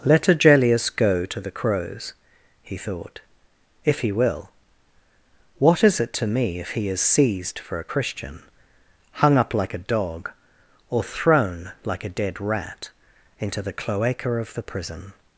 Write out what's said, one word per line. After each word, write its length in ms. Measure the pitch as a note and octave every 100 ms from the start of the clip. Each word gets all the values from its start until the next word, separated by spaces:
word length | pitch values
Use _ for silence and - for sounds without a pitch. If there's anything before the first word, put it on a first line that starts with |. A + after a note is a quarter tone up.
"Let 240 | C3 D#3 -
Agellius 600 | E3 D#3 C#3+ B2 A#2 -
go 380 | - A2 F2+ F2+
to 120 | -
the 120 | F#2+
crows," 640 | - A#2 G2 F2 A2 - - _ _ _ _
he 120 | -
thought, 460 | F#2+ - F2+ - - _ _ _ _ _ _
"if 160 | - C#3+
he 100 | A2
will; 400 | G2+ B2 D#2+ - _ _ _ _ _ _ _ _ _ _ _
what 240 | D3 E3+
is 160 | G#3+ F3+
it 120 | A#2
to 140 | - G#2+
me 320 | A#2+ A2+ F2
if 120 | F2
he 160 | A#2+ G2+
is 120 | F#2
seized 600 | - - C3+ F#2+ F2 -
for 200 | - E2+
a 120 | -
Christian, 560 | C#3+ - - C#2+ D2+ - _ _ _ _ _ _
hung 260 | - D3 C#3
up 160 | A#2+
like 220 | A2 F#2
a 100 | F2+
dog, 460 | - A2+ F2+ E2 - _ _ _ _ _ _
or 140 | A#2+
thrown 720 | - - E3 D3+ G2+ E2+ F2+ -
like 220 | A2 F2+
a 120 | G2+ F#2
dead 240 | G2 F2+
rat 500 | G2+ G#2+ F2+ - - _ _ _ _ _
into 200 | G#2 G#2
the 120 | G2+
cloaca 580 | - - G2+ A#2 B2+ B2+
of 240 | A#2 A2
the 80 | -
prison? 520 | - G2 E2 E2 F#2+ - _